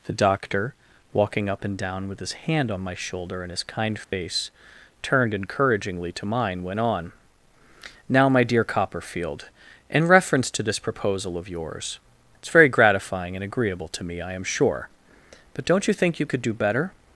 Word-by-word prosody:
The -, -, -4 dB
Doctor, 100 Hz, +5 st, +1 dB, 0.4 s
walking 105 Hz, 0 st, +1 dB
up 100 Hz, 0 st, -4 dB
and 100 Hz, -2 st, -5 dB
down 95 Hz, 0 st, -6 dB
with 95 Hz, -1 st, -10 dB
his 90 Hz, -, -5 dB
hand 150 Hz, -8 st, -1 dB
on 95 Hz, -2 st, -6 dB
my 90 Hz, -1 st, -7 dB
shoulder, 90 Hz, 0 st, -7 dB
and 90 Hz, -, -10 dB
his 85 Hz, -, -3 dB
kind 110 Hz, -1 st, -4 dB
face 95 Hz, -5 st, -4 dB, 0.5 s
turned 125 Hz, -5 st, +3 dB
encouragingly 100 Hz, -4 st, -1 dB
to -, -, -8 dB
mine, 105 Hz, -5 st, -2 dB
went 95 Hz, +4 st, -5 dB
on: 110 Hz, -7 st, -1 dB, 1.0 s
'Now, 130 Hz, +1 st, +7 dB
my 130 Hz, -2 st, +6 dB
dear 120 Hz, -1 st, +3 dB
Copperfield, -, -, -4 dB, 0.4 s
in 150 Hz, +4 st, +4 dB
reference 170 Hz, -8 st, +6 dB
to -, -, -2 dB
this 110 Hz, 0 st, -1 dB
proposal 95 Hz, -5 st, -4 dB
of 85 Hz, +3 st, -10 dB
yours. 85 Hz, -3 st, -8 dB, 0.4 s
It's -, -, -10 dB
very 165 Hz, -2 st, +10 dB
gratifying 95 Hz, -6 st, +3 dB
and 95 Hz, -, -7 dB
agreeable 100 Hz, -6 st, -3 dB
to 105 Hz, -, -7 dB
me, 85 Hz, 0 st, -8 dB
I 90 Hz, +2 st, -8 dB
am 95 Hz, 0 st, -8 dB
sure; 95 Hz, -, 0 dB, 0.6 s
but -, -, -9 dB
don't 180 Hz, +5 st, +3 dB
you 215 Hz, -, +4 dB
think 175 Hz, -4 st, 0 dB
you 150 Hz, -, 0 dB
could 135 Hz, -2 st, -3 dB
do 115 Hz, -1 st, -2 dB
better? 115 Hz, -, 0 dB
105 Hz, 180 wpm, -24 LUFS, 95-125 Hz, 1.0 s, very